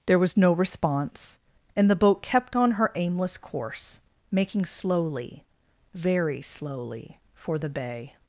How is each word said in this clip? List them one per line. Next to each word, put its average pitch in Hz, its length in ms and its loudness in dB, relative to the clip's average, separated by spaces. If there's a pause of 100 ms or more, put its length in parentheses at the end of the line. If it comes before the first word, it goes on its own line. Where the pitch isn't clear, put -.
There 180 140 6
was 180 180 2
no 185 140 8
response, 156 880 -2 (360)
and 202 140 4
the 202 60 6
boat 202 260 4
kept - 340 0
on 247 160 4
her 214 240 0
aimless 175 420 -2
course, - 640 -10 (300)
making 196 340 0
slowly, 165 760 -4 (500)
very 170 480 -2
slowly, 123 800 -10 (160)
for 156 240 -4
the 147 120 -4
bay. 123 440 -8 (140)